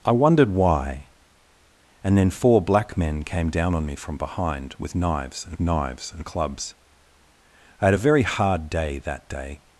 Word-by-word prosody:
I 115 Hz, -, +3 dB
wondered 145 Hz, +2 st, +6 dB
why; 75 Hz, -8 st, 0 dB, 0.9 s
and 95 Hz, +1 st, +4 dB
then 95 Hz, -1 st, +4 dB
four 115 Hz, +1 st, +5 dB
black 100 Hz, +4 st, +1 dB
men 75 Hz, -4 st, -2 dB
came 85 Hz, 0 st, -3 dB
down 85 Hz, +2 st, 0 dB
on 80 Hz, -1 st, -2 dB
me 70 Hz, -1 st, -7 dB
from -, -, -10 dB
behind, 70 Hz, -7 st, -5 dB
with -, -, -9 dB
knives 80 Hz, -7 st, -3 dB
and -, -, -14 dB
knives 75 Hz, -7 st, -3 dB
and -, -, -14 dB
clubs. 75 Hz, -3 st, -5 dB, 1.0 s
"I -, -, +1 dB
had 95 Hz, -, +6 dB
a -, -, +5 dB
very 145 Hz, +4 st, +4 dB
hard 95 Hz, -7 st, 0 dB
day, 80 Hz, -4 st, -3 dB
that -, -, -9 dB
day. 70 Hz, +1 st, -11 dB
85 Hz, 170 wpm, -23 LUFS, 75-95 Hz, 1.0 s, wondered